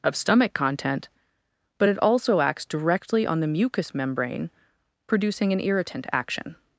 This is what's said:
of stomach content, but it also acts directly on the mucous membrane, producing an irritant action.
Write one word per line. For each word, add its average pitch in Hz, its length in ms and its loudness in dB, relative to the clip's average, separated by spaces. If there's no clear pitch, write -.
of 143 120 0
stomach 233 380 2
content, 139 560 -2
but 202 120 4
it 202 120 2
also 220 400 4
acts 139 260 0
directly 170 600 0
on 160 140 0
the 156 80 0
mucous 175 460 -2
membrane, 131 560 -4
producing 208 440 0
an 190 80 0
irritant 185 520 -4
action. - 440 -6